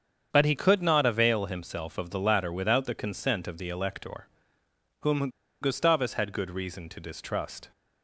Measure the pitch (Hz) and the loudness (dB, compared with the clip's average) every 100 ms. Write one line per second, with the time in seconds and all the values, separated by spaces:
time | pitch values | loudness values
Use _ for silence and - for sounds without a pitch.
0 | _ _ _ 143 147 151 - 202 175 151 | _ _ _ 4 4 4 4 4 4 4
1 | 131 110 117 110 95 92 85 87 82 - | 4 4 4 4 0 -4 -6 -6 -6 -6
2 | 87 95 101 104 87 87 95 123 131 123 | -4 0 2 2 0 -2 2 2 0 -6
3 | 107 95 135 104 90 82 90 90 98 - | -6 -4 -2 -2 -4 -8 -6 -2 -4 -4
4 | - - - _ _ _ _ _ _ _ | -12 -12 -16 _ _ _ _ _ _ _
5 | 151 147 139 _ _ _ 139 - 170 156 | -2 0 -2 _ _ _ -4 2 2 4
6 | 123 - 104 98 92 92 92 87 82 - | 0 -2 -4 -2 -4 -4 -6 -8 -12 -10
7 | 82 78 - 101 80 - - _ _ _ | -12 -12 -4 -4 -4 -10 -18 _ _ _